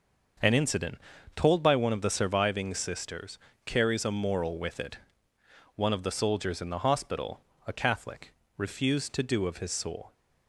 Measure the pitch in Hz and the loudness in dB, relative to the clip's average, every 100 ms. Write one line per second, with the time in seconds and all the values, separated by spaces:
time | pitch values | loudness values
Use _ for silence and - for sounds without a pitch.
0 | _ _ _ _ 104 123 156 95 85 - | _ _ _ _ 4 4 2 -2 -4 -10
1 | - - - - 151 175 151 135 117 107 | -18 -20 -14 2 4 6 6 6 2 2
2 | 98 - 98 98 104 101 95 92 - 90 | 0 0 2 4 2 2 -4 -4 -6 -6
3 | - 87 95 - - _ - 127 113 113 | -8 -10 -12 -18 -20 _ -2 2 2 2
4 | 113 104 101 95 82 85 85 - - - | -2 0 0 0 0 -2 -6 -6 -10 -12
5 | - _ _ _ _ - - - 104 101 | -20 _ _ _ _ -20 -18 -2 0 0
6 | 92 - 107 104 92 87 87 87 135 139 | -2 0 0 0 -2 -4 -6 0 0 0
7 | - 78 65 - _ _ - - 127 113 | -2 -6 -6 -10 _ _ -12 -2 0 0
8 | - - - _ _ - 101 - 131 143 | -6 -14 -18 _ _ -6 -6 -2 0 0
9 | - - 127 113 92 85 92 - 82 78 | -2 -4 0 0 0 -2 -6 -4 -6 -8
10 | - _ _ _ | -12 _ _ _